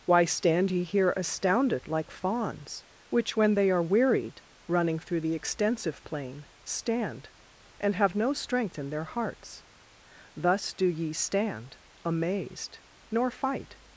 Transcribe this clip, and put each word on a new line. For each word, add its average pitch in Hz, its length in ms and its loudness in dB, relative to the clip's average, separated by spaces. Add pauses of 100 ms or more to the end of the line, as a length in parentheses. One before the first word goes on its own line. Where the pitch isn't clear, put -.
Why 175 200 6
stand 175 460 2
ye 180 120 0
here 190 320 2
astounded, 185 720 0
like 160 240 -2
fawns, 185 720 -6 (260)
which, 233 260 0
when 214 180 4
they 196 160 4
are 180 120 4
wearied, 170 580 2 (260)
running 170 320 2
through 165 220 -2
the 160 140 -2
extensive 208 720 -2
plain, 143 420 -8 (180)
stand, 226 640 -4 (500)
and 208 180 0
have 190 180 2
no 220 180 0
strength 247 460 -2
in 139 120 -6
their 151 140 -4
hearts? - 600 -8 (680)
Thus 175 380 2
do 190 140 0
ye 160 260 0
stand 160 640 -2 (260)
amazed, 170 760 -4 (320)
nor 240 220 0
fight. 262 460 -4 (200)